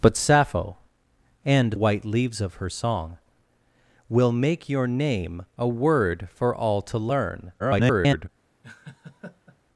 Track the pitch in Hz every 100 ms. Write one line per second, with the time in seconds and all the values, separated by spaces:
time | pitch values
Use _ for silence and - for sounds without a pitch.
0 | 113 - - 147 139 87 85 - _ _
1 | _ _ _ _ - 139 120 101 107 104
2 | 107 117 127 110 98 - 92 - 117 104
3 | 80 87 _ _ _ _ _ _ _ _
4 | _ 117 123 120 139 170 - 139 127 123
5 | 151 107 85 85 90 - 123 117 147 151
6 | 95 82 95 _ 123 - 113 101 - 113
7 | 107 139 98 - 90 - - 101 123 113
8 | 110 139 - _ _ _ - - - 135
9 | 147 _ 180 _ - _ _